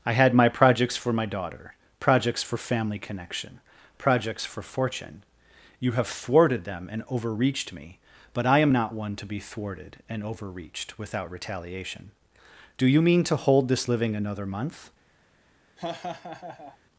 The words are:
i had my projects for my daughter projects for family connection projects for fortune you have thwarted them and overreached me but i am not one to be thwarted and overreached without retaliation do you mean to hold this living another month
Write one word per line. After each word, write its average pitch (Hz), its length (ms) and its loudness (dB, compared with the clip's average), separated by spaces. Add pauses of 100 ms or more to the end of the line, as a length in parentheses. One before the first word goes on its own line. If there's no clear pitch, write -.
i 117 100 0
had 127 200 6
my 120 160 8
projects 123 480 4
for 120 160 -2
my 113 140 0
daughter 92 460 -8 (260)
projects 123 420 2
for - 160 -4
family 110 400 -2
connection - 600 -10 (400)
projects 113 440 0
for - 200 -10
fortune - 580 -6 (580)
you 127 120 0
have 117 160 -2
thwarted 131 580 4
them 92 260 -10
and 110 160 -8
overreached 117 640 -2
me 82 280 -16 (340)
but 120 140 0
i 139 120 6
am 147 140 4
not 113 240 0
one 107 220 -6
to - 80 -12
be 101 160 -8
thwarted 92 560 -12 (120)
and 110 140 -8
overreached 98 760 -10
without 101 320 -6
retaliation 90 840 -10 (680)
do 131 100 4
you 143 140 6
mean 175 240 6
to - 100 2
hold 135 320 4
this 123 220 0
living 113 260 0
another 104 300 -4
month 101 440 -8 (2000)